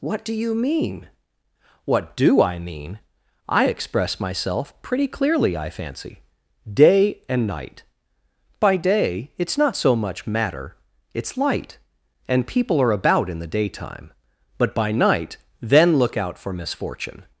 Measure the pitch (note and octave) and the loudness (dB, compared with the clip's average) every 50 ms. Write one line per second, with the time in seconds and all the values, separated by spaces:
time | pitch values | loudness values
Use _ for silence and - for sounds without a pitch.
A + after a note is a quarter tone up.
0 | - D3+ G#3 G#3 - - A3+ A3 A3+ A3+ A3 A3+ A#3+ C4+ D#4+ D#4+ C3 G2 F#2 - | -4 -4 -6 -6 -6 -6 -4 -4 -2 -2 -2 0 0 0 0 0 -2 -2 -4 -8
1 | - - _ _ _ _ _ _ _ _ _ _ _ _ _ _ _ - B2+ G#2+ | -14 -18 _ _ _ _ _ _ _ _ _ _ _ _ _ _ _ 0 0 0
2 | E2+ - - - B2+ F3 C#4 B3 A2+ F2+ F2 E2+ F2 F2 E2 D2+ D2 E2 G2+ - | 0 -4 -2 2 4 4 6 6 4 2 0 -6 -8 -8 -8 -8 -10 -10 -12 -12
3 | _ _ _ _ _ _ _ _ _ - - G3 A#3+ - - - - - - A2+ | _ _ _ _ _ _ _ _ _ -2 0 2 2 0 -2 -4 -10 -4 -2 -2
4 | F#2 F2 - - G2+ F2+ G2 - - F#2+ F2+ A2 C#3+ - _ _ - - B3+ C4 | -2 -2 -4 -6 -6 -6 -4 -4 -4 -2 -2 -4 -4 -6 _ _ -6 -4 -2 -2
5 | C#4+ C4+ - - C4+ D4 E4 D4+ C#3 G2 E2+ D#2+ D2+ D2+ - - E2+ C#2+ - - | -2 -4 -2 -2 -2 0 2 2 0 0 0 -2 -6 -6 -6 -8 -10 -8 -10 -12
6 | - - - - _ _ _ _ _ _ _ _ _ A2 G2+ C3+ D3 E3+ G3 G3 | -14 -16 -16 -16 _ _ _ _ _ _ _ _ _ -6 4 6 8 8 8 6
7 | G3 G#3 - - _ - B2+ B2 A#2 G#2 F2 D2+ C2 - - - _ _ _ _ | 2 2 0 -6 _ -4 -2 0 0 -2 -4 -6 -8 -12 -14 -20 _ _ _ _
8 | _ _ _ _ _ _ _ _ _ _ _ _ A3+ G3 F#3+ F3+ E3 F3+ G#3 G#3+ | _ _ _ _ _ _ _ _ _ _ _ _ 2 2 2 2 2 2 2 2
9 | D#3+ F#2 F2 F#2+ C3 - _ - F3 - - C#4+ D4+ C4 F#3+ - - C#3 A#2+ A#2 | 0 0 -2 -4 -8 -10 _ -6 -6 -4 0 0 0 0 0 2 2 2 2 2
10 | A2 G2 F2+ - - A2 G#2 A2+ A2+ F#2+ D2 C#2 C2+ - - _ _ _ _ _ | 0 -4 -6 -6 -6 -4 -2 -2 -2 -2 -4 -8 -10 -12 -14 _ _ _ _ _
11 | _ _ _ A2 - - - B3+ C4+ C#4+ F3+ F#2 - - - - _ _ _ _ | _ _ _ -8 -6 -6 -4 -2 -2 0 0 -2 -6 -8 -20 -20 _ _ _ _
12 | _ _ _ _ _ - B2 C3 B2 - - B3 A#3+ - E3+ C#3+ C3 A#2+ G#2+ G2 | _ _ _ _ _ 0 0 0 0 0 -2 -2 0 2 2 2 4 2 2 2
13 | G2 D3+ F#3+ F#3+ G2+ F2+ E2+ E2 E2 D#2+ - G#2+ G#2+ G2 - - - - G1+ G1+ | 2 2 2 2 0 -2 -4 -6 -6 -4 -2 -2 -2 -2 -4 -8 -10 -10 -10 -14
14 | - - _ _ _ _ _ _ _ _ _ _ A#2+ G#2+ - A2+ G#2+ G#2+ G#2+ A#2 | -16 -20 _ _ _ _ _ _ _ _ _ _ 0 0 2 -2 0 0 2 2
15 | F3+ G#3 C#3+ E2+ E2+ - - - _ _ _ _ - G#2+ B2+ D3+ E3+ F3 D#3+ C#3 | 4 2 2 0 -2 -8 -12 -18 _ _ _ _ -2 4 6 6 6 6 4 4
16 | B2 A#2 - A2+ G2 F2+ F2+ - - G2 F#2 F2 E2 - - - G2+ D#2+ C2 - | 2 2 0 -2 -2 -2 -6 -8 -8 -8 -6 -6 -6 -8 -8 -6 -6 -8 -6 -8
17 | - - - - - _ _ _ | -10 -12 -12 -16 -20 _ _ _